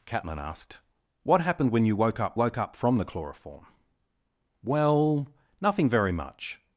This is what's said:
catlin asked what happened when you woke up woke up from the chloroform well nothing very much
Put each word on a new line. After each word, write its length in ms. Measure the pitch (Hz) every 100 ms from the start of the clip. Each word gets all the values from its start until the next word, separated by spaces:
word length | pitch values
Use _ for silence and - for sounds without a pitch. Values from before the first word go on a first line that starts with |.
catlin 340 | - 117 82 78
asked 420 | 73 78 - - _ _ _ _
what 200 | - 180
happened 300 | 170 170 135
when 140 | 113
you 100 | 110
woke 240 | 104 113 110
up 200 | 101
woke 220 | - 117 117
up 180 | 104 -
from 240 | 123 127
the 60 | 90
chloroform 600 | 92 73 - 76 71 - _ _ _ _ _ _ _ _ _
well 640 | 110 147 151 147 151 147 135 _ _ _
nothing 300 | 202 196 139
very 220 | 113 98
much 500 | 85 67 - - - _